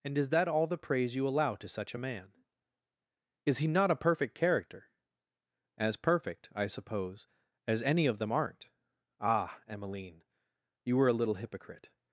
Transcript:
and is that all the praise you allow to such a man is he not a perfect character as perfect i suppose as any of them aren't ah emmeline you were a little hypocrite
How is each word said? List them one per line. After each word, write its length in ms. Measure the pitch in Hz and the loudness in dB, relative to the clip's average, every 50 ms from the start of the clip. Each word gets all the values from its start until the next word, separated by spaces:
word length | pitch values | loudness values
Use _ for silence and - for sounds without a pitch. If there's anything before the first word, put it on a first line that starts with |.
| - | -6
and 140 | 143 143 | -2 0
is 120 | 147 143 131 | 0 2 4
that 180 | 151 165 185 | 2 2 2
all 200 | 175 151 156 165 | 2 2 2 2
the 100 | 160 175 | 0 -2
praise 380 | 160 - - 139 127 127 120 123 | -6 -2 0 2 2 2 2 0
you 120 | 131 135 | 0 0
allow 280 | 135 131 151 151 131 104 | 0 2 2 2 0 -2
to 120 | - - | -6 -10
such 260 | 95 - 107 104 - - | -8 -6 -6 -6 -6 -8
a 60 | 123 | -8
man 380 | 127 131 120 98 92 92 _ _ _ _ _ _ _ _ _ _ _ _ _ _ _ _ _ _ _ _ _ _ _ | -6 -6 -8 -8 -12 -16 _ _ _ _ _ _ _ _ _ _ _ _ _ _ _ _ _ _ _ _ _ _ _
is 140 | 147 131 139 | 0 0 2
he 80 | 151 | 0
not 240 | 160 156 185 196 185 | 0 2 2 4 2
a 40 | 160 | 2
perfect 400 | - - 170 170 - 147 117 _ | 2 2 2 2 2 -2 -4 _
character 560 | - 160 180 170 113 - _ - 98 - _ _ _ _ _ _ _ _ _ _ _ _ _ _ _ _ _ _ | 0 2 2 2 0 -2 _ -16 -18 -18 _ _ _ _ _ _ _ _ _ _ _ _ _ _ _ _ _ _
as 200 | - 107 110 110 | -2 -2 -2 -2
perfect 520 | - - 165 175 165 - - 85 _ - - - | 0 0 2 2 2 0 -6 -10 _ -14 -12 -6
i 140 | 104 104 | -4 -4
suppose 600 | 104 - - 95 - 113 101 95 92 95 107 - _ _ _ _ _ _ _ _ | -4 -4 -10 -8 -6 -4 -4 -4 -6 -8 -14 -20 _ _ _ _ _ _ _ _
as 160 | - 113 113 120 | -2 -2 0 2
any 240 | 135 156 175 160 | 0 2 4 2
of 120 | 135 110 104 | 2 2 0
them 120 | 110 110 | -2 -2
aren't 380 | 117 147 147 - - _ - _ _ _ _ _ _ _ _ _ _ _ | 0 -2 -2 -4 -8 _ -20 _ _ _ _ _ _ _ _ _ _ _
ah 420 | 107 107 113 107 92 - - - _ | 0 2 2 2 0 -4 -10 -18 _
emmeline 560 | - 107 101 101 98 98 98 95 92 80 82 _ _ _ _ _ _ _ _ _ _ _ _ _ | -12 -10 -10 -8 -8 -8 -8 -10 -12 -16 -20 _ _ _ _ _ _ _ _ _ _ _ _ _
you 120 | 123 123 | 0 2
were 100 | 131 135 | 4 4
a 60 | 127 117 | 4 4
little 220 | 113 117 107 104 | 2 0 0 0
hypocrite 560 | 95 110 - - 95 - - 92 - - _ _ _ _ _ | -2 -4 -10 -10 -14 -14 -16 -18 -18 -20 _ _ _ _ _